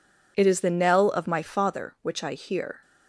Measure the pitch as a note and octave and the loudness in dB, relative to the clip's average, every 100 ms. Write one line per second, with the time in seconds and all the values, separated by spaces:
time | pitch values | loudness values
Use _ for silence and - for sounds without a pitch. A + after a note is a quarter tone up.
0 | _ _ _ - G3 F3+ F3+ F3 F3+ F#3 | _ _ _ 2 2 2 0 2 4 4
1 | G3+ - F3 E3 D#3+ - G3 - - _ | 4 0 -4 -6 -4 -2 -2 -4 -12 _
2 | - - D3+ C#3 - F3+ - - _ _ | -8 -6 -8 -10 -6 -6 -6 -12 _ _